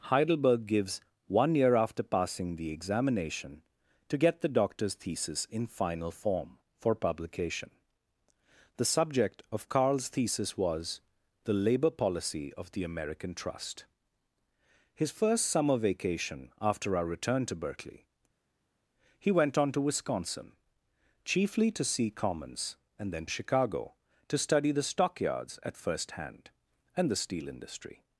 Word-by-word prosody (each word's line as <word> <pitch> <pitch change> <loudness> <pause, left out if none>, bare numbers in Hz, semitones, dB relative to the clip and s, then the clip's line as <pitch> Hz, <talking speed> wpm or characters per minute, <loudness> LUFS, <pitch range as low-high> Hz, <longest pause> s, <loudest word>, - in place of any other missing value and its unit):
Heidelberg 135 -4 +4
gives 105 -3 +1 0.3
one 160 +2 +5
year 130 -4 +7
after 110 -1 +2
passing 90 -1 -1
the 80 -1 -6
examination 80 - -2 0.5
to 150 - 0
get 170 +2 +4
the 170 - +1
doctor's 100 -5 +1
thesis 80 -5 -3
in 115 +1 -4
final 85 -6 -3
form 65 - -3 0.2
for 115 -1 +2
publication. 85 -2 -3 1.1
The 120 - +1
subject 155 -2 +3
of 110 - -6
Carl's 135 -1 +3
thesis 125 -6 -1
was 80 0 -1 0.4
"The 110 - 0
Labor 120 +10 +4
Policy 80 - -2
of 90 - -12
the 95 - -4
American 85 +1 -7
Trust." - - -7 1.1
His 155 - -1
first 225 +2 +3
summer 145 -5 +4
vacation 85 - -2
after 105 -2 0
our 85 - +1
return 120 +10 0
to - - -4
Berkeley, - - -9 1.1
he 200 - +3
went 150 -6 +4
on 145 -1 +5
to 140 - +1
Wisconsin, 140 -1 -2 0.7
chiefly 205 +5 +3
to 150 - -2
see 120 -3 +2
Commons, 85 - -4 0.2
and 100 -3 -6
then 80 0 -6
Chicago, 130 - 0 0.3
to 145 - +1
study 150 +1 +4
the 145 0 +1
stockyards 170 - -1
at - - -7
first - - -3
hand, - - -11 0.5
and - - +2
the - - +1
steel - - -5
industry. 65 - -12
110 Hz, 135 wpm, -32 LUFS, 85-145 Hz, 1.1 s, year